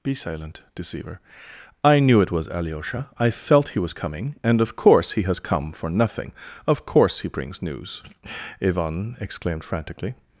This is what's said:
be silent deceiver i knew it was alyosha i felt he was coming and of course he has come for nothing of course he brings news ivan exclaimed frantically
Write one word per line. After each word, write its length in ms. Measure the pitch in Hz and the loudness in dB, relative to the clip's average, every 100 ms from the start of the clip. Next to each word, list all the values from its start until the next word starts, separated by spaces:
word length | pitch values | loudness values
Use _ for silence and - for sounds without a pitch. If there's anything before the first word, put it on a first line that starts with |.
be 100 | 139 | -4
silent 500 | 135 - 80 78 - _ | -4 -6 -8 -10 -14 _
deceiver 440 | - 85 76 - 92 _ - - - - _ | -10 -8 -8 -10 -14 _ -20 -20 -20 -20 _
i 160 | 147 147 | 4 6
knew 220 | 135 113 | 6 6
it 100 | 90 | 6
was 160 | 85 78 | 0 -2
alyosha 600 | 87 82 78 78 117 139 - | -6 -4 -6 -8 -8 -10 -2
i 140 | 117 | -2
felt 380 | - - 143 143 | -2 4 4 4
he 100 | 107 | -4
was 140 | 87 | -4
coming 420 | - 82 76 127 143 | -4 -8 -6 -8 -2
and 180 | 117 117 | 2 2
of 140 | 113 | 2
course 380 | - 208 113 - | 4 6 6 4
he 100 | - | -2
has 160 | 92 90 | -2 -2
come 320 | - 80 76 | -2 -2 -4
for 180 | - 82 | -8 -4
nothing 420 | 90 113 - - - - - - | 0 0 -2 -12 -14 -20 -8 -2
of 180 | 147 | -2
course 360 | - 156 101 - | 2 4 4 2
he 60 | 87 | -6
brings 340 | - 67 - | -6 -8 -8
news 420 | 82 64 - - - _ - - - - | -8 -8 -10 -14 -16 _ -16 -14 -14 -2
ivan 560 | 95 90 80 80 110 123 | 0 0 -2 -4 -6 -8
exclaimed 440 | 101 - 87 80 | -8 -4 -4 -4
frantically 500 | - 85 76 - 95 123 _ _ | -6 -8 -8 -8 -8 -10 _ _